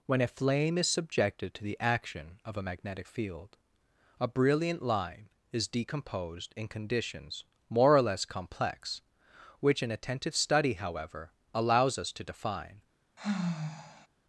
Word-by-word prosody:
When 130 Hz, -2 st, +4 dB
a 120 Hz, -, +4 dB
flame 140 Hz, +7 st, +2 dB
is 175 Hz, -2 st, +4 dB
subjected 100 Hz, -, +1 dB
to -, -, -12 dB
the 105 Hz, 0 st, -5 dB
action 105 Hz, -7 st, -1 dB
of 110 Hz, -2 st, -10 dB
a 100 Hz, -, -3 dB
magnetic 95 Hz, +1 st, -7 dB
field, 95 Hz, -9 st, -8 dB, 0.6 s
a 125 Hz, -, +1 dB
brilliant 150 Hz, +7 st, +3 dB
line 105 Hz, -3 st, -2 dB, 0.2 s
is 115 Hz, -5 st, 0 dB
decomposed 105 Hz, -, -5 dB
in 110 Hz, 0 st, -7 dB
conditions 110 Hz, +1 st, -4 dB, 0.3 s
more 130 Hz, +6 st, +9 dB
or 135 Hz, -, +9 dB
less 100 Hz, -6 st, 0 dB
complex -, -, -5 dB, 0.6 s
which 140 Hz, -1 st, +4 dB
an 125 Hz, -, -1 dB
attentive 130 Hz, +8 st, -4 dB
study, 145 Hz, -4 st, +5 dB
however, -, -, -8 dB, 0.2 s
allows 115 Hz, +3 st, +4 dB
us 90 Hz, -, -3 dB
to -, -, -10 dB
define. 100 Hz, +4 st, -7 dB
115 Hz, 135 wpm, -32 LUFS, 100-135 Hz, 0.6 s, more